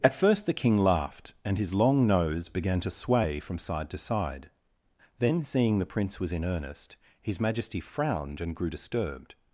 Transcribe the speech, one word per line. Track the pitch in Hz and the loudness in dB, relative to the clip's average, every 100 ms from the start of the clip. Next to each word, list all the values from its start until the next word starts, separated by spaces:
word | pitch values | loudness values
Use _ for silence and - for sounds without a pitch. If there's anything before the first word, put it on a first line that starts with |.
At | 135 | 4
first | - 196 208 - | 4 4 4 0
the | |
king | - 123 104 | 0 2 4
laughed, | 95 85 71 - - - | 4 4 0 -10 -20 -10
and | 101 98 | -4 -2
his | 95 | 0
long | 95 120 139 113 | 2 4 4 4
nose | 95 82 82 85 | 4 2 -2 -4
began | 95 90 90 | -2 0 0
to | 92 | 0
sway | - - 123 85 76 | -4 0 2 2 -4
from | - 87 | -6 -6
side | - 80 78 | -4 -4 -6
to | 85 | -8
side. | - 110 78 69 65 _ _ _ _ _ _ _ | -4 -2 -2 -6 -14 _ _ _ _ _ _ _
Then, | 120 165 | 0 0
seeing | 147 131 117 107 | 0 2 4 2
the | 90 | 0
prince | - 98 - | -2 -2 -2
was | 87 | -4
in | 87 87 | -2 -2
earnest, | 87 69 73 - - _ _ | -2 -6 -10 -14 -16 _ _
his | - 90 | -6 -2
Majesty | 110 110 - 92 | -2 -2 -4 -6
frowned | - - 151 92 71 73 | -6 -2 0 0 -4 -6
and | 85 80 | -6 -2
grew | 87 | -4
disturbed. | 76 - 120 87 65 - - _ | -4 -4 -2 -2 -6 -14 -20 _